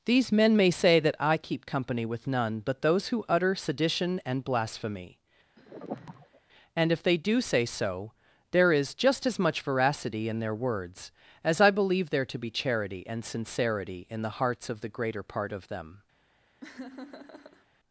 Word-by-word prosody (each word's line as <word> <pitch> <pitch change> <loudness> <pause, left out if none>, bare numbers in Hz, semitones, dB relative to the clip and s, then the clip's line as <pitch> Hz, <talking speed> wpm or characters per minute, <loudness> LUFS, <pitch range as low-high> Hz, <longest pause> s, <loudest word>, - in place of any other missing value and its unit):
These 240 +1 +4
men 220 +1 +6
may 190 -3 +6
say 170 -1 +6
that 155 -2 +1
I 155 +2 +3
keep 160 - -8
company 130 -4 -3
with 115 +3 -7
none 115 -4 -1
but 135 +4 -5
those 170 +5 +2
who 230 -4 -3
utter 185 +3 +2
"sedition 175 +3 -1
and 130 0 -4
blasphemy;" 110 -6 -5 1.6
and 165 0 +2
if 165 -1 0
they 180 -2 +5
do 215 +9 +1
say 175 - +1
so, 100 -2 -5 0.4
there 180 0 +6
is 140 -2 +1
just 265 +1 +2
as 255 -5 -1
much 165 -5 +1
veracity 130 -5 0
in 110 0 -4
their 110 -1 -3
words 105 -7 -6 0.3
as 160 +3 +1
I 200 0 +10
believe 190 -4 0
there 135 -3 0
to - - -9
be 115 -1 -7
charity 105 -6 -3
and 115 0 -7
sincerity 105 -5 -4
in 110 -1 -7
the 110 +3 -6
hearts 125 -2 -2
of 120 -4 -7
the 115 - -8
greater 110 -2 -5
part 105 +1 -6
of 100 -3 -10
them. 95 -1 -12
130 Hz, 170 wpm, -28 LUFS, 110-170 Hz, 1.6 s, I